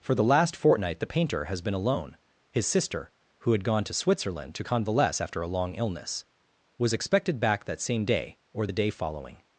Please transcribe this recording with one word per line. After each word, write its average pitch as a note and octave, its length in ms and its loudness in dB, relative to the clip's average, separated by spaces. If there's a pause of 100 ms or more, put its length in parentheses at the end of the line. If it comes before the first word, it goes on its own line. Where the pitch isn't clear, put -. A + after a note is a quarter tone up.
For C3 140 2
the A2 80 4
last C#3+ 320 4
fortnight F#2 440 4
the - 60 -2
painter D#3+ 400 -2
has F2+ 160 -4
been G2 140 -2
alone: F#2+ 420 -2 (340)
his A2+ 160 0
sister, - 460 -2 (280)
who A#2+ 120 2
had G2 140 2
gone G#2+ 180 2
to G2 100 -8
Switzerland E2+ 600 -2
to - 80 -8
convalesce A2+ 580 0
after E2+ 220 -4
a E2+ 60 -4
long F2+ 260 -2
illness, F2+ 500 -6 (540)
was A#2 160 2
expected E3 460 0
back G#2+ 240 2
that - 180 -6
same A2+ 240 -2
day, F2 320 0 (160)
or G#2+ 140 -2
the G2 80 -4
day G#2+ 180 0
following. D2 500 -8 (180)